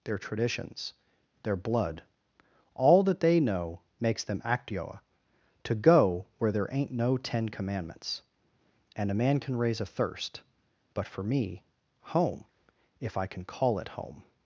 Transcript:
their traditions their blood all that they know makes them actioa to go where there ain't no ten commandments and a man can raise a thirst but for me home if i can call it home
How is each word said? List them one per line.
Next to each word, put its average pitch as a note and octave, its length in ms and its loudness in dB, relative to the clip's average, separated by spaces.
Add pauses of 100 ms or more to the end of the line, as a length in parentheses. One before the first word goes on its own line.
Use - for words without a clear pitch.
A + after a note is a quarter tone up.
their G#2+ 140 -4
traditions - 760 -4 (500)
their G#2 120 0
blood F2+ 480 -2 (720)
all E3 300 8
that F#3+ 160 2
they E3+ 200 4
know F2+ 420 0 (180)
makes A2+ 240 0
them G2 180 -6
actioa A2+ 580 -4 (640)
to A#2+ 120 -2
go G#2+ 500 6 (140)
where A2 120 2
there G2+ 220 -2
ain't C#3 180 -2
no B2 260 0
ten A2+ 320 -2
commandments F#2+ 760 -6 (720)
and G#2 160 0
a G2+ 80 0
man C3+ 200 2
can C3 160 -6
raise A#2 240 0
a G#2 60 -4
thirst - 560 -6 (540)
but G2 100 -4
for - 180 -10
me A2 400 -4 (380)
home C#3+ 440 -2 (540)
if A#2 160 -8
i F#2+ 120 -2
can F2+ 180 -10
call A#2+ 320 -2
it - 120 -8
home - 340 -14 (220)